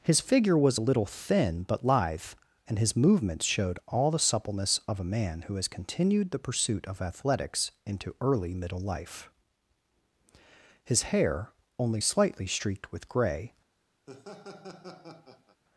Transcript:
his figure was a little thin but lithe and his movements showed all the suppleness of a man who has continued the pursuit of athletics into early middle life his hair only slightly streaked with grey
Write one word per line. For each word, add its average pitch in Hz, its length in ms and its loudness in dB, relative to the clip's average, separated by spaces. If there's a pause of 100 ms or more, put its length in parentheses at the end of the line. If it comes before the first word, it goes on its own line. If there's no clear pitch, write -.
his 160 200 4
figure 208 360 4
was 139 220 6
a 113 40 0
little 113 240 4
thin 98 580 0
but 110 220 -2
lithe 92 380 2 (440)
and 107 120 -2
his 110 160 2
movements 117 500 4
showed 92 420 0
all 135 240 2
the 160 80 -2
suppleness 98 680 0
of 104 120 -2
a 90 120 -2
man 90 320 -2
who 101 120 -6
has 95 120 -4
continued 190 640 0
the 135 80 -4
pursuit - 460 -4
of 95 160 -8
athletics 92 720 -2 (140)
into 98 360 -6
early 107 320 0
middle 92 260 -6
life - 500 -8 (1500)
his - 200 2
hair 113 480 0 (280)
only 113 220 0
slightly - 460 0
streaked - 460 -4
with - 160 -10
grey 104 480 0 (2250)